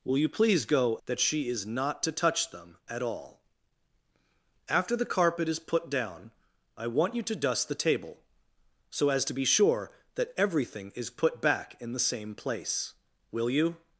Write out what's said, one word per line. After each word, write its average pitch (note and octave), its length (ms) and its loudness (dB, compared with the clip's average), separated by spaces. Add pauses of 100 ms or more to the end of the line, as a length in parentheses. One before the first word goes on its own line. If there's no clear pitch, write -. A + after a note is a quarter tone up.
Will C3 140 2
you D3+ 120 4
please G3+ 360 4
go B2+ 400 2
that B2 140 -4
she D3+ 280 0
is G#2+ 180 -4
not C3 380 -4
to D#3+ 80 0
touch - 380 0
them F2 280 -18 (100)
at A#2+ 140 -6
all? F#2+ 400 -6 (1300)
After F#3 280 0
the A3+ 100 0
carpet E3+ 420 2
is D#3+ 120 -2
put E3 300 -2
down, G#2+ 420 -4 (460)
I A2+ 100 -4
want D#3+ 260 2
you A#3+ 100 -2
to A3 120 -2
dust B2+ 320 0
the C#3+ 80 -4
table, G2 420 0 (720)
so C#3+ 200 2
as C3+ 160 2
to C3+ 80 -4
be C3+ 100 -2
sure B2+ 480 4 (240)
that B2 220 -2
everything C#3+ 580 -2
is B2 140 -6
put - 320 0
back C3 380 0
in A#2 120 -8
the B2 80 -4
same G#2+ 340 -4
place. - 600 -6 (380)
Will A#2 180 0
you?" D#3+ 260 2 (240)